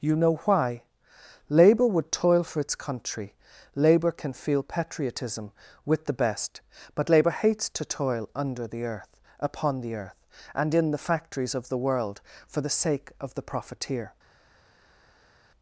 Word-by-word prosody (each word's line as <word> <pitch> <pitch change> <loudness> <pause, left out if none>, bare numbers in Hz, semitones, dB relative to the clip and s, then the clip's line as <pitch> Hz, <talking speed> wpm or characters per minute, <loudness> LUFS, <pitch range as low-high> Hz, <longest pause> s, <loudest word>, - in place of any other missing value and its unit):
You 155 +1 +3
know 165 0 +4
why. 125 - +3 0.7
Labour 200 +11 +8
would 180 -9 +1
toil 175 0 +4
for 160 - -5
its 145 - -1
country, 115 -6 -7 0.4
Labour 165 +4 +6
can 145 -4 -7
feel 140 0 -1
patriotism 125 -10 -5 0.3
with 155 +1 +1
the 145 - -1
best, 115 -5 -2 0.3
but 150 +2 -2
Labour 160 0 +7
hates 215 +5 +1
to 155 - -5
toil 125 -8 -2
under 130 -4 -4
the 115 +2 -8
earth, 110 -8 -7 0.2
upon 145 -1 -2
the 115 -1 -6
earth, 95 - -10 0.3
and 150 +3 0
in 165 -1 +4
the 150 -1 -3
factories 155 -6 -2
of 125 -2 -6
the 130 - -1
world 125 -5 -1 0.3
for 150 - -3
the 145 0 0
sake 145 -4 0
of 135 -2 -9
the - - -6
profiteer. - - -6
145 Hz, 155 wpm, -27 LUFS, 120-160 Hz, 0.7 s, Labour